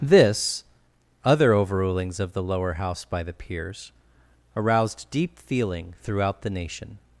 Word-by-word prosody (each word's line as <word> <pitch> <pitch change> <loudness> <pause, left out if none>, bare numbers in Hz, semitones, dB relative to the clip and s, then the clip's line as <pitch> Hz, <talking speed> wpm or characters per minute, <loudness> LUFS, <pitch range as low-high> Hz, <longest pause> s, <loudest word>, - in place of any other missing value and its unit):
This, 110 - +6 0.6
other 145 -1 +7
overrulings 95 -3 +1
of 95 -2 -4
the 95 - -3
Lower 90 -1 -2
House 90 +1 -5
by 90 - -4
the 85 +1 -9
Peers, 80 -7 -10 0.6
aroused 110 0 +1
deep 170 +5 -2
feeling 90 -9 -3
throughout 100 -2 -2
the - - -4
nation. 90 -5 -8
95 Hz, 135 wpm, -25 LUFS, 90-110 Hz, 0.6 s, other